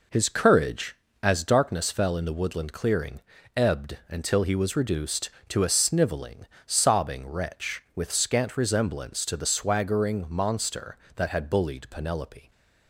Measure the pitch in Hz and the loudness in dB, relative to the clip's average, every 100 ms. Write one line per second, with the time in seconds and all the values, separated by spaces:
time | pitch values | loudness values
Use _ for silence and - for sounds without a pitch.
0 | _ 113 - - 147 123 67 58 - - | _ 0 0 4 6 6 4 -6 -12 -14
1 | _ _ 101 90 82 123 135 85 - - | _ _ 0 2 4 4 4 -2 -4 0
2 | 95 85 85 82 90 - 78 - 117 101 | 0 2 -2 -2 -2 -2 -8 -4 0 0
3 | 73 67 _ - - - 120 76 71 - | -2 -10 _ -20 -8 0 2 2 -4 -14
4 | - 87 - 101 92 95 95 - 123 80 | -8 -8 0 2 2 0 0 0 0 -2
5 | 76 - - - _ 101 85 - - 165 | -2 -6 -6 -12 _ 0 2 2 2 2
6 | 147 69 - - - - - - 139 107 | 2 0 -10 -16 -20 -20 -2 2 4 4
7 | 78 65 65 82 90 - - - _ - | 2 -6 -8 -6 -6 -6 -10 -10 _ -8
8 | 85 - - 120 120 - 117 107 107 71 | -4 -2 0 0 0 -2 0 2 0 -4
9 | 64 - - 80 80 - 98 104 98 107 | -8 -8 -6 -4 -2 -2 0 0 2 0
10 | 104 107 85 85 101 110 - - - - | 2 -2 -4 -2 0 0 -4 -8 -12 -18
11 | - - 87 85 76 101 82 65 - - | -18 -4 -2 -2 0 2 2 -4 -12 -8
12 | 76 82 64 - _ _ _ _ | -6 -6 -8 -14 _ _ _ _